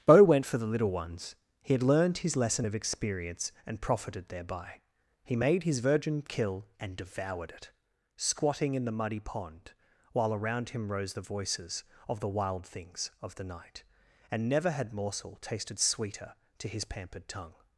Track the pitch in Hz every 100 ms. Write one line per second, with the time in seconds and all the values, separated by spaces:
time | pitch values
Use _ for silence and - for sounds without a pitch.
0 | - 156 170 143 131 127 113 113 107 90
1 | 82 85 - - _ _ - 131 127 147
2 | 180 175 170 131 117 - 113 107 - -
3 | 110 95 85 85 - - - 113 - 117
4 | - 98 87 87 87 92 87 - _ _
5 | _ _ - 120 127 185 170 135 127 151
6 | 156 151 - - 104 95 - _ 98 92
7 | 92 - 95 90 82 - - _ _ _
8 | _ - - - 147 139 143 135 120 110
9 | 110 107 104 113 87 82 - _ _ _
10 | _ 123 110 104 110 120 120 123 104 101
11 | 98 - 92 101 95 - 87 - - -
12 | - 110 104 101 98 92 90 101 87 -
13 | - _ 98 - 95 85 - - - _
14 | _ _ _ 113 113 143 175 139 113 104
15 | 104 - 95 - - 110 - 104 - -
16 | 107 - 90 - _ _ - 107 - -
17 | 92 95 - 101 82 - _